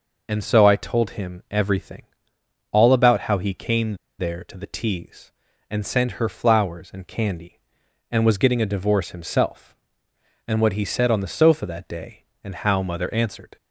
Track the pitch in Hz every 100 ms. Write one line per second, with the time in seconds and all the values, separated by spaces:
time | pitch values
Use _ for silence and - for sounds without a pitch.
0 | _ _ - 107 - 117 104 101 - 120
1 | 113 - 92 90 _ 104 101 98 - 90
2 | _ _ _ _ _ _ _ 107 120 127
3 | 120 113 - 101 98 92 - 117 110 101
4 | _ - 87 85 90 95 98 - 113 90
5 | 85 - - _ _ _ _ 107 101 127
6 | 123 - 110 - 120 110 95 82 85 95
7 | 92 - 107 85 85 _ _ _ _ _
8 | _ 113 113 101 123 123 104 101 98 104
9 | - 87 85 - 117 - _ _ _ _
10 | _ _ _ _ - 110 110 101 101 -
11 | 123 107 98 - 160 156 92 95 - 85
12 | 95 - _ _ 101 87 107 98 92 85
13 | 90 110 117 - - - _